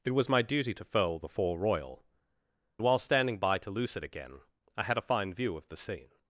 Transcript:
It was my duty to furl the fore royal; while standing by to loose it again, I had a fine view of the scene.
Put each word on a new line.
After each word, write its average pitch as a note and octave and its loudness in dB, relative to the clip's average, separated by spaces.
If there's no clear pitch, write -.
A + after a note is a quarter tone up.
It B2+ -2
was C3 2
my B2+ 4
duty B2 0
to - -10
furl F2 2
the D2+ -10
fore F2 0
royal; E2 0
while B2 6
standing C3 2
by F#2+ 2
to - -10
loose A2+ -4
it E2+ -6
again, C#2 -12
I - -4
had A#2+ 0
a - -2
fine G2+ -2
view G2+ -4
of D2+ -14
the D#2+ -12
scene. C#2 -10